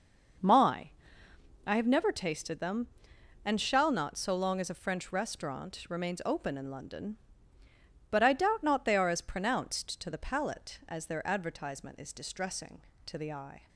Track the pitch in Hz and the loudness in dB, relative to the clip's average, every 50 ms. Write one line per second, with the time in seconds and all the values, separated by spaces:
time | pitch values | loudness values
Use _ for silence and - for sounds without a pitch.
0 | _ _ - - - - - - 185 190 220 262 240 160 117 - - - - - | _ _ -20 -20 -20 -20 -10 0 6 8 8 10 8 6 4 -2 -10 -16 -20 -20
1 | - - - - - - - - - - - - - - 208 226 233 240 262 320 | -20 -20 -20 -20 -20 -20 -20 -20 -20 -20 -20 -10 -2 0 0 2 4 6 4 6
2 | 403 415 - - 190 170 156 - - - 160 - 170 175 196 233 240 - - - | 6 4 0 2 -2 -2 -2 -2 -6 -8 -6 -4 -4 -2 -2 -2 -4 -6 -10 -20
3 | - - - - - - - - - 208 220 202 - - - 262 294 320 262 180 | -20 -20 -20 -20 -20 -20 -20 -8 -2 -2 0 0 0 4 4 4 6 4 4 2
4 | 147 143 - - - - 185 185 190 190 190 185 185 180 175 - - 196 185 180 | 0 -2 -4 -4 -2 -2 0 0 2 0 0 0 -2 -4 -6 -6 -4 -4 -4 -4
5 | - - - 185 226 - - - - 147 131 139 156 185 - - - - 175 170 | -4 -4 -2 -2 -2 -2 -6 -6 -6 -6 -6 -6 -8 -10 -12 -14 -8 -6 -4 -4
6 | 180 175 180 175 - 214 294 349 - 185 143 139 135 135 135 131 - - - 78 | -2 -2 -4 -2 -2 -2 -2 0 -2 -4 -4 -4 -6 -8 -8 -10 -10 -10 -10 -8
7 | - 208 214 - - - - - - - - - - - - - - - - - | -6 -8 -8 -10 -16 -20 -20 -20 -20 -20 -20 -20 -20 -20 -20 -20 -20 -20 -20 -20
8 | - _ - 214 220 262 277 269 359 415 440 440 - 302 285 262 - 233 208 196 | -8 _ 2 6 6 6 6 6 4 2 2 2 4 2 2 4 4 2 4 4
9 | 185 175 170 170 - - - 185 185 226 254 190 - - - - - - - - | 4 4 2 0 -4 -6 -6 -2 0 0 0 0 -2 -4 -6 -6 -6 -8 -10 -8
10 | - 170 156 - - - 254 202 285 185 - - - - - - - - 170 160 | -8 -8 -8 -8 -6 -4 -2 -2 -2 -2 -4 -6 -12 -16 -16 -16 -12 -10 -8 -8
11 | 156 - 165 156 - 165 190 202 170 165 151 - 156 143 139 - - 139 - - | -6 -4 -6 -4 -2 -2 -2 -2 -2 -6 -8 -6 -8 -8 -8 -8 -12 -14 -14 -14
12 | 147 - - - 143 - - - 185 185 - - - - - 151 - - _ - | -14 -14 -12 -12 -12 -10 -6 -6 -6 -6 -6 -8 -10 -12 -16 -20 -20 -20 _ -20
13 | - - - 151 151 151 151 139 139 139 - - - _ _ | -14 -12 -8 -8 -8 -8 -8 -10 -10 -12 -16 -20 -20 _ _